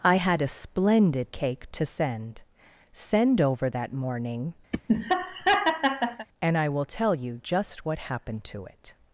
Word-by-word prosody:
I 180 0 +7
had 180 -3 +3
a 140 - +2
splendid 185 - +2
cake 130 -2 -4
to 155 - -1
send 115 -8 -4 0.5
send 240 +4 +3
over 130 -2 +2
that 120 -1 -5
morning, 125 +3 -5 1.9
and 165 -2 +2
I 155 -2 +2
will 145 0 -1
tell 220 +5 +1
you 125 -5 -7
just 185 +7 -2
what 155 -2 -5
happened 115 -4 -7
to 100 -1 -9
it. - - -15
145 Hz, 140 wpm, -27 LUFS, 125-180 Hz, 1.9 s, I